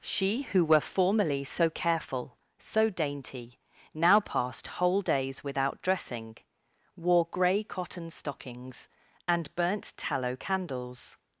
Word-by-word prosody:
She 205 +6 +1
who 190 -10 +2
were 155 -1 +6
formerly 185 -7 +1
so 165 +4 +3
careful, 155 -7 -2 0.2
so 220 0 +2
dainty, 140 - -5 0.3
now 170 +6 +7
passed 125 - -3
whole 180 +3 +3
days 135 -4 0
without 140 -1 -2
dressing, 120 -12 -1 0.6
wore 175 0 +3
grey 185 +4 +2
cotton 180 -4 -6
stockings, 130 -5 -7 0.4
and 170 -2 0
burnt 175 +4 0
tallow 125 -1 -1
candles. 130 -8 -4
165 Hz, 115 wpm, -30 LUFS, 135-185 Hz, 0.6 s, now